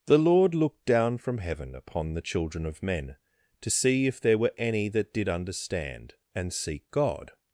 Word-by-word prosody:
"The 150 - +9
Lord 175 +3 +6
looked 155 -2 -1
down 120 0 +3
from 125 0 -4
heaven 80 - -7
upon 80 +4 -6
the 85 - -5
children 80 0 -4
of 80 0 -8
men, 85 -9 -4 0.4
to - - -6
see 130 +1 +4
if 130 - -1
there 110 -1 +4
were 115 - +1
any 110 -3 0
that 105 0 -2
did 105 -2 -2
understand, 90 +2 -5 0.2
and 90 0 -5
seek 75 -3 -5
God. - - -1
105 Hz, 185 wpm, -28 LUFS, 85-125 Hz, 0.4 s, The